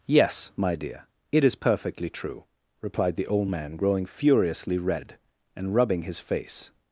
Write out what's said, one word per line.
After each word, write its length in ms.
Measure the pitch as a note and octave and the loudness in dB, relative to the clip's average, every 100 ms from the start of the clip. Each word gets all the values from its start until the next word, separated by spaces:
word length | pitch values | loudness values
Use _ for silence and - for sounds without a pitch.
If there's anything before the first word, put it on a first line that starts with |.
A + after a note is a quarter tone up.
| - | 4
"Yes, 440 | D3 G#2+ - - | 4 4 0 -4
my 200 | - F#2+ | -2 -2
dear, 300 | E2 D2+ A#1+ - _ _ | -2 -6 -10 -18 _ _
it 120 | D3+ | 2
is 100 | C3+ | 4
perfectly 560 | - B2 G#2 F2+ - E2+ | 2 0 0 -2 -6 -8
true!" 360 | - D#2 A#1+ _ _ _ _ | -6 -8 -10 _ _ _ _
replied 360 | G#2 - F#2 E2+ | -6 0 0 0
the 100 | - | -2
old 220 | G#2 G2 | 0 0
man 280 | F2 D2+ | -4 -6
growing 320 | D#2+ G2 G2 F#2 | -2 0 0 -2
furiously 720 | - C#3+ B2+ F2 D#2+ - F2+ | 0 4 4 4 -2 -2 -2
red, 420 | F2+ E2+ - - _ _ _ - | 0 -4 -6 -20 _ _ _ -8
and 180 | F#2+ | 0
rubbing 280 | G#2+ A#2+ F2+ | 2 2 0
his 180 | F2+ F2 | -2 -6
face. 500 | - F2 - - - _ _ | -2 -4 -4 -8 -8 _ _